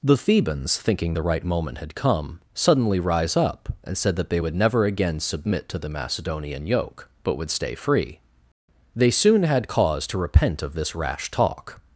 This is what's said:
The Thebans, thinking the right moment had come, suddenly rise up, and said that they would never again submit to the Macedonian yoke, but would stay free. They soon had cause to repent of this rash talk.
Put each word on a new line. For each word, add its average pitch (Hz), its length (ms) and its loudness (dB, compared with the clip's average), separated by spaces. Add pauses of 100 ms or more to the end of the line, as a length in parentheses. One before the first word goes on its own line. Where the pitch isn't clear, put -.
The 139 140 6
Thebans, 90 600 0
thinking 85 340 0
the 80 100 0
right 80 220 0
moment 82 360 -2
had 78 140 -10
come, 87 460 -2 (140)
suddenly 117 460 2
rise 85 360 0
up, - 380 -2 (100)
and - 140 -6
said 90 180 0
that 87 140 -4
they 87 100 0
would 80 160 -2
never 107 320 2
again 95 340 0
submit 82 500 -4
to 85 100 -6
the 76 100 -6
Macedonian 73 760 -6
yoke, - 420 -4 (140)
but 82 120 0
would 76 140 -6
stay 60 240 -4
free. - 460 -2 (760)
They 123 140 6
soon 214 320 4
had 147 260 2
cause 80 400 0
to - 120 -4
repent 87 420 2
of 73 140 -6
this 78 180 -4
rash 73 380 -6
talk. - 500 -2 (160)